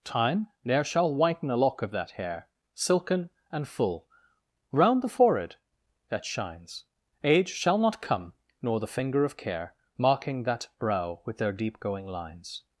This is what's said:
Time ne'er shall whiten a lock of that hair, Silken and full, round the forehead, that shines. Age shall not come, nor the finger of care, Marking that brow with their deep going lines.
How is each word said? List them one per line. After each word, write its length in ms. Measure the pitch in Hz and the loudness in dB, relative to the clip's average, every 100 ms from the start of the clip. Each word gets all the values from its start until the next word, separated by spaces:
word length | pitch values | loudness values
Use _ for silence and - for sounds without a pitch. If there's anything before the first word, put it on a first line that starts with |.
Time 440 | - 123 117 185 214 _ | -4 0 2 0 -4 _
ne'er 200 | 123 135 | -2 0
shall 300 | 147 170 170 | 2 0 0
whiten 360 | 139 165 165 143 | 2 2 2 -2
a 80 | 120 | 2
lock 240 | 131 - | 2 2
of 100 | 107 | -4
that 200 | 101 87 | -4 -6
hair, 360 | - 90 85 - _ _ | -6 -6 -6 -12 _ _
Silken 560 | - - 180 - 185 175 _ _ | -8 0 0 2 -2 -2 _ _
and 160 | 156 143 | -6 -6
full, 400 | - 107 82 _ _ _ _ _ _ _ | -2 -2 -2 _ _ _ _ _ _ _
round 300 | 135 196 254 | 4 6 4
the 80 | 247 | 0
forehead, 480 | - 247 123 85 - _ _ _ _ _ | 4 6 6 -2 -12 _ _ _ _ _
that 160 | 107 | -6
shines. 600 | - - 95 85 87 - _ _ _ _ | -4 -6 -6 -8 -14 -18 _ _ _ _
Age 260 | 143 160 185 | 4 4 2
shall 280 | - 175 202 | -2 2 4
not 240 | 220 - | 2 0
come, 320 | - 101 90 _ _ _ | -2 -2 -2 _ _ _
nor 180 | 123 113 | -2 0
the 80 | 104 | -2
finger 360 | - 135 135 | -4 -2 0
of 140 | 143 - | 0 -2
care, 360 | 113 85 87 _ _ - | -6 -6 -8 _ _ 0
Marking 460 | 131 135 - 131 | 2 2 -2 -4
that 240 | 120 117 - _ | -2 -4 -8 _
brow 420 | 110 98 87 85 | 0 0 -2 -6
with 120 | - 110 | -8 -2
their 140 | 107 | -2
deep 280 | 98 110 110 | 0 -4 -4
going 280 | 104 98 95 | -6 -4 -6
lines. 560 | 90 82 85 87 - _ _ | -8 -8 -14 -14 -16 _ _